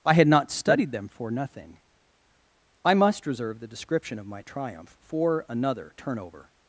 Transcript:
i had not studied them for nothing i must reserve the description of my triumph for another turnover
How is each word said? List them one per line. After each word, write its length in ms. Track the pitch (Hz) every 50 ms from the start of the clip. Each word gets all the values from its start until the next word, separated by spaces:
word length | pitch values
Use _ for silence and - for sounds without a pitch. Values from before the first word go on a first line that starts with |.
| _
i 100 | 156 156
had 140 | 170 160
not 220 | 151 151 147 139 -
studied 420 | - - - - - 294 220 143
them 160 | 120 107 101
for 220 | 101 _ - 120 110
nothing 500 | 113 131 139 131 _ 107 80 78 80 78 _ _ _ _ _ _ _ _ _ _ _ _ _ _ _ _ _ _ _ _ -
i 120 | 175 190
must 320 | 196 202 202 208 - -
reserve 320 | 151 131 120 120 110 110 113
the 80 | 117
description 500 | 110 113 - - - 160 160 - - 120
of 80 | 110 101
my 160 | 101 101 101
triumph 560 | 101 - - 139 135 123 95 80 87 - _ _
for 460 | _ _ - 160 165 170 160 160 - -
another 440 | 120 117 131 135 127 107 78 78 _
turnover 560 | - - 143 127 110 92 85 - 73 71 _ _ _ _